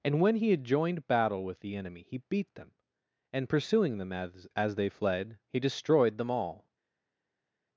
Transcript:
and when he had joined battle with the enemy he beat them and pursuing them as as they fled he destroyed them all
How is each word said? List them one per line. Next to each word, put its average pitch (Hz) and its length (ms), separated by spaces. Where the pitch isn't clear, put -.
and 143 180
when 214 160
he 220 140
had 151 140
joined 156 440
battle 110 360
with 92 160
the 101 160
enemy 90 280
he 127 140
beat 196 360
them - 180
and 131 160
pursuing 151 480
them 92 160
as 92 420
as 107 200
they 101 120
fled 98 580
he 127 140
destroyed 131 560
them 120 140
all 98 400